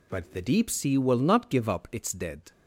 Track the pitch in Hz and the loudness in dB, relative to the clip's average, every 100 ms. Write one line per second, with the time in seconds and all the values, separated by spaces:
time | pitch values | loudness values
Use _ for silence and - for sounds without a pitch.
0 | _ 95 90 92 90 185 226 - 143 135 | _ -8 -6 -6 0 2 2 -2 0 2
1 | 131 123 143 233 - 131 107 87 - 113 | 2 2 4 2 2 -2 0 -4 -6 -10
2 | - 92 90 73 - _ | -8 -8 -8 -10 -18 _